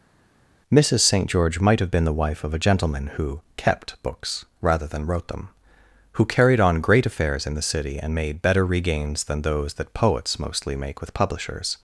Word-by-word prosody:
Missus 130 Hz, -5 st, +6 dB
Saint 95 Hz, -3 st, +5 dB
George 85 Hz, -1 st, +1 dB
might 105 Hz, +3 st, +5 dB
have 95 Hz, -3 st, -2 dB
been 85 Hz, -2 st, +2 dB
the 80 Hz, -, 0 dB
wife 75 Hz, +1 st, -3 dB
of 75 Hz, +1 st, -5 dB
a -, -, -2 dB
gentleman 80 Hz, -6 st, 0 dB
who 70 Hz, -4 st, -5 dB, 0.2 s
"kept" -, -, -2 dB
books -, -, -6 dB, 0.2 s
rather 80 Hz, -3 st, +1 dB
than 75 Hz, 0 st, -7 dB
wrote 90 Hz, 0 st, -3 dB
them, 95 Hz, +1 st, -11 dB, 0.6 s
who 115 Hz, -, +3 dB
carried 125 Hz, +1 st, +5 dB
on 85 Hz, -4 st, +4 dB
great 130 Hz, +10 st, +5 dB
affairs 75 Hz, -11 st, -2 dB
in 75 Hz, -, -5 dB
the 75 Hz, -, -6 dB
City 70 Hz, -3 st, -2 dB
and 80 Hz, +2 st, -5 dB
made 75 Hz, +1 st, -4 dB
better 95 Hz, 0 st, +4 dB
regains 80 Hz, -4 st, -2 dB
than 75 Hz, 0 st, -5 dB
those 75 Hz, -2 st, -2 dB
that -, -, -9 dB
poets -, -, 0 dB
mostly 70 Hz, 0 st, -5 dB
make 70 Hz, +1 st, -9 dB
with -, -, -12 dB
publishers. -, -, -3 dB
80 Hz, 190 wpm, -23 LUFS, 75-95 Hz, 0.6 s, Missus